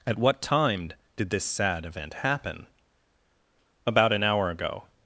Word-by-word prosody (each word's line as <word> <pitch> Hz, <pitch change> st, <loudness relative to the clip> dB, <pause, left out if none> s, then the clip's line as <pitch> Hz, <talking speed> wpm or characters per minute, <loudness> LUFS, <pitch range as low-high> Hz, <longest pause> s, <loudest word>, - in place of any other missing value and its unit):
At 115 Hz, -4 st, -1 dB
what 130 Hz, +4 st, +3 dB
time 120 Hz, -, +1 dB, 0.2 s
did -, -, -4 dB
this -, -, -1 dB
sad 90 Hz, -4 st, -1 dB
event 80 Hz, -2 st, -10 dB
happen? 140 Hz, +1 st, -3 dB, 1.2 s
"About 110 Hz, 0 st, +5 dB
an 105 Hz, 0 st, +1 dB
hour 105 Hz, -3 st, +3 dB
ago." 85 Hz, -, -6 dB
105 Hz, 145 wpm, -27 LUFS, 85-130 Hz, 1.2 s, About